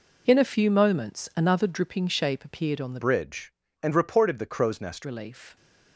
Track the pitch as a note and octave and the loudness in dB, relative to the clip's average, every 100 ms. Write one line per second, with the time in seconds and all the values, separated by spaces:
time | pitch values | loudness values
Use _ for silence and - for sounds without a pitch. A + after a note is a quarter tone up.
0 | _ _ - B3+ C4 - G#3+ G3+ G#3 F3 | _ _ 4 4 4 2 2 4 4 2
1 | G#2+ - - - E3 F#3 G#3 D#3 F3+ G3 | -4 -10 -8 0 2 2 0 -2 -4 -2
2 | F3+ - C#3+ C3+ - - D#3+ C#3+ C3 B2+ | -4 -2 -2 -4 -10 -6 -4 -4 -6 -4
3 | A#2+ A#2 D2 - - _ _ _ D#3 D#3 | 0 0 -2 -14 -16 _ _ _ 0 0
4 | D#3+ A3+ G#3+ B2 A2 - A#2 G#2 F#2 - | 2 2 2 0 -8 -2 -2 -2 -10 -10
5 | C#3+ A#2 G#2+ B2+ - - _ _ _ | -12 -10 -12 -16 -20 -20 _ _ _